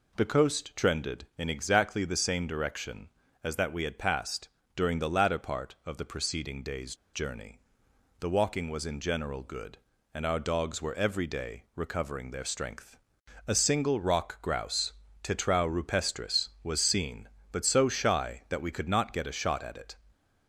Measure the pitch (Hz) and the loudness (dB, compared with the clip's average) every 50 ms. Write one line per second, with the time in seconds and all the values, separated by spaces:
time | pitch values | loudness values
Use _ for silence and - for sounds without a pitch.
0 | _ _ _ - 110 - - 143 151 147 - - - - _ - - 95 82 78 | _ _ _ 0 0 4 6 6 6 6 4 -2 -6 -8 _ 4 4 4 4 4
1 | 69 67 62 - - _ _ - 85 82 80 73 - - 101 104 104 - - 107 | 0 -4 -6 -6 -10 _ _ -6 -4 -2 -2 -4 2 6 6 6 6 4 0 -2
2 | 95 85 90 - - - 90 87 87 80 80 76 76 73 - - - 69 57 50 | -2 0 0 0 0 0 0 0 0 -2 -2 -2 -2 -2 -2 -6 -8 -8 -10 -12
3 | 50 - _ _ _ _ _ _ - 82 78 - 95 76 80 87 80 73 69 - | -14 -18 _ _ _ _ _ _ -6 -4 0 0 0 0 0 -2 -2 -2 -4 0
4 | - 98 87 65 - - - - - _ _ _ _ _ _ - 90 87 85 82 | 0 2 2 2 -2 -6 -8 -8 -10 _ _ _ _ _ _ 0 2 2 2 2
5 | 78 78 85 92 101 98 87 76 - - 71 64 67 - - _ _ 82 76 - | 0 2 4 4 4 4 2 0 -2 -4 -6 -6 -6 -8 -14 _ _ -10 -8 -8
6 | 82 - - 78 - - - 80 71 69 67 67 65 73 67 65 65 65 - _ | -8 -8 -6 -4 -4 -2 -2 -4 -4 -4 -8 -8 -6 -6 -6 -6 -8 -10 -12 _
7 | _ _ _ - 80 67 62 57 52 55 - _ _ _ _ _ _ _ _ _ | _ _ _ -4 -4 -4 -6 -8 -12 -16 -18 _ _ _ _ _ _ _ _ _
8 | _ _ _ _ 90 87 87 101 107 104 - 95 85 80 78 76 78 82 73 71 | _ _ _ _ -2 2 4 4 4 2 0 -4 -4 -2 -4 -4 -4 -4 -6 -4
9 | - 87 85 80 76 71 69 67 65 - 76 62 50 50 - _ _ _ _ _ | -2 0 0 0 -2 -4 -6 -8 -8 -8 -10 -10 -10 -12 -14 _ _ _ _ _
10 | _ _ _ 78 78 80 82 82 73 85 82 82 82 80 76 - 78 78 - 87 | _ _ _ -4 -2 0 0 0 0 0 2 2 0 0 -4 -4 -6 -4 0 0
11 | 104 107 95 98 90 76 71 67 64 58 55 - - _ _ - 82 - - 90 | 0 0 2 0 -2 -2 -2 -4 -4 -6 -10 -12 -16 _ _ -6 -6 -4 -2 -4
12 | 78 71 71 67 64 64 64 67 65 - - - 69 60 53 - - - - _ | -4 -4 -6 -8 -8 -8 -8 -6 -6 -6 -4 -4 -6 -6 -6 -12 -18 -20 -20 _
13 | _ _ _ _ _ - - - - - 104 - - - 147 147 143 143 139 110 | _ _ _ _ _ -20 -20 -12 -4 0 2 2 4 4 4 4 4 2 2 2
14 | 87 92 87 85 - - - - - 87 76 62 53 - - - - - - - | 4 4 4 4 2 -2 -14 -6 -2 -2 -2 -2 -2 -2 -2 -2 -2 -4 -8 -14
15 | - - - - - - 95 - - - 92 90 87 82 80 87 80 - - 95 | -20 -20 -20 -12 -4 -4 -4 0 2 4 4 4 4 2 0 -2 -2 0 0 0
16 | - - - - 58 - - - - - - - - 82 80 - - - - 101 | 0 0 -4 -4 -6 0 0 0 0 0 -10 -10 -6 -2 0 2 2 2 2 2
17 | 82 67 58 53 53 - - - - - - 92 - - - 131 135 127 - - | 0 -2 -6 -12 -16 -18 -20 -20 -18 -6 -4 0 0 4 6 6 6 6 2 2
18 | - 117 95 76 65 62 60 64 - _ 87 76 76 85 - - 78 78 101 110 | 2 4 4 4 0 -2 -8 -12 -6 _ -4 -2 -2 -4 -4 -4 -2 2 2 2
19 | 113 - - 87 73 69 69 - - 92 73 64 - 58 - - - - - - | 2 2 -4 -4 -4 -4 -6 -2 0 0 0 0 -4 -8 -12 -12 -16 -16 -18 -20
20 | _ - _ _ _ _ _ _ _ | _ -20 _ _ _ _ _ _ _